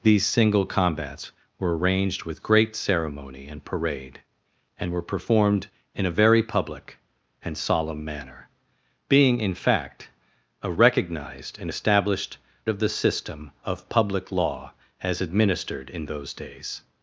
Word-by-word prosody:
These 105 -3 +6
single 105 -4 +4
combats 80 -8 -2 0.3
were 85 -3 0
arranged 95 +2 +1
with 80 -2 -8
great 110 0 +4
ceremony 70 -8 -3
and 75 0 -12
parade, 75 -7 -5 0.6
and 90 - -3
were 90 0 -2
performed 100 +2 +2 0.3
in 100 - -2
a 90 - +1
very 110 +5 +6
public 110 -4 -4 0.5
and - - -6
solemn 80 -1 -1
manner; 75 -4 -10 0.6
being, 135 -3 +6
in 100 -4 0
fact, - - -1 0.5
a - - -2
recognized 80 -4 +2
and - - -6
established 100 -1 +1 0.3
of 105 -2 -1
the 105 - +2
system 75 -1 -2
of - - -6
public 100 -4 0
law - - -2 0.3
as 90 -1 -2
administered 90 -8 0
in 80 +2 -7
those 75 -2 -7
days. - - -9
90 Hz, 135 wpm, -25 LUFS, 75-105 Hz, 0.6 s, These